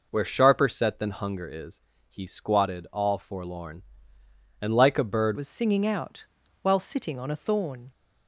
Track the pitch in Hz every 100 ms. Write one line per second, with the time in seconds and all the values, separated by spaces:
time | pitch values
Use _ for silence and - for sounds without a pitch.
0 | _ 107 95 - 135 135 131 - 113 -
1 | 107 - 101 95 82 78 73 - _ _
2 | _ - 92 - - 104 95 90 85 104
3 | 101 98 - 95 90 87 85 78 - -
4 | - - - - _ _ 107 113 139 143
5 | 113 110 110 107 143 - 226 202 208 202
6 | - - - _ _ _ 190 190 - 269
7 | - 127 135 151 - 214 165 127 123 _
8 | _ _